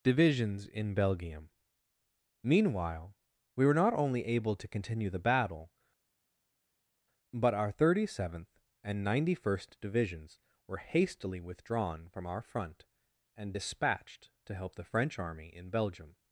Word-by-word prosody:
DIVISIONS 125 -8 +5
IN 105 -1 -5
BELGIUM 85 -6 -1 0.9
Meanwhile 95 - +2 0.4
we 130 +2 +6
were 145 - +8
not 195 +10 +5
only 130 - +1
able 115 -2 +1
to - - -12
continue 105 -1 -4
the 90 +2 -4
battle, 100 -11 +2 1.6
but 120 -1 +3
our 105 0 0
Thirty 170 - +4
seventh 85 - -7 0.3
and 100 -1 -4
Ninety 140 - +3
first 100 - -3
divisions 100 -7 -2 0.3
were - - -7
hastily 160 - 0
withdrawn 90 -1 -5
from 95 -2 -9
our 90 - -5
front - - -8 0.5
and 105 -2 -9
dispatched 100 -1 -3
to 105 - -9
help 95 -1 -9
the 85 - -10
French 115 - 0
army 80 -1 -8
in 90 +2 -16
Belgium. 95 -7 -3
100 Hz, 130 wpm, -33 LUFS, 90-120 Hz, 1.6 s, were